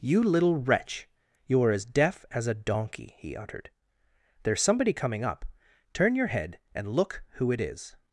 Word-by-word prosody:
"You 175 Hz, -, +4 dB
little 175 Hz, -4 st, +4 dB
wretch, 130 Hz, -2 st, 0 dB, 0.4 s
you 130 Hz, -1 st, +3 dB
are 115 Hz, -, +5 dB
as 100 Hz, -1 st, -2 dB
deaf 145 Hz, -, +2 dB
as 120 Hz, 0 st, -3 dB
a 115 Hz, -, 0 dB
donkey!" 110 Hz, 0 st, -5 dB
he -, -, -11 dB
uttered. -, -, -13 dB, 0.7 s
"There's 110 Hz, -1 st, +1 dB
somebody 215 Hz, +1 st, +4 dB
coming 120 Hz, -8 st, -4 dB
up. 125 Hz, -, -4 dB, 0.5 s
Turn 210 Hz, +8 st, +4 dB
your 260 Hz, -1 st, +2 dB
head, 90 Hz, -, -5 dB
and 105 Hz, +1 st, -7 dB
look 185 Hz, +5 st, -1 dB
who 125 Hz, -1 st, -1 dB
it 120 Hz, -, -1 dB
is." 110 Hz, -, -7 dB
130 Hz, 175 wpm, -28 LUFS, 110-185 Hz, 0.7 s, are